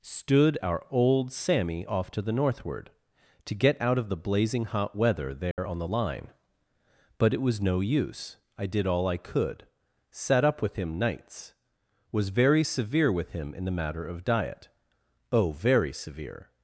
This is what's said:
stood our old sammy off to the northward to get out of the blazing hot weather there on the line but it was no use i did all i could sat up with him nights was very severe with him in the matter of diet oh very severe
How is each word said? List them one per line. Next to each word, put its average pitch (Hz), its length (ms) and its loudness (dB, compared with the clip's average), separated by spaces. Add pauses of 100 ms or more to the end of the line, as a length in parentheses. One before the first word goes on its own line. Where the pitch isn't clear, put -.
stood 147 600 2
our 87 260 -2
old 131 420 2
sammy 87 540 0
off 92 280 -4
to 107 100 -4
the 104 100 -4
northward 113 600 -2 (520)
to - 100 -8
get 131 280 2
out 123 180 2
of 113 100 -4
the 95 80 -2
blazing 110 460 0
hot 104 320 -4
weather 101 380 0
there 87 340 -4
on 87 140 -6
the 82 80 -4
line 90 460 -4 (880)
but 110 160 4
it 120 80 -2
was 120 200 2
no 92 180 4
use 104 600 -2 (200)
i 101 80 -4
did 95 220 0
all 90 180 2
i 90 100 0
could - 500 -4 (440)
sat 127 320 2
up 147 180 2
with 104 140 -2
him 85 240 -4
nights - 560 -6 (560)
was 104 200 0
very 139 340 4
severe 131 480 0
with 85 180 -2
him 73 240 -6
in 90 80 -8
the 92 160 -2
matter 80 260 -4
of 87 200 -10
diet 107 440 -4 (600)
oh 95 220 4
very 90 400 2
severe 69 580 -12 (140)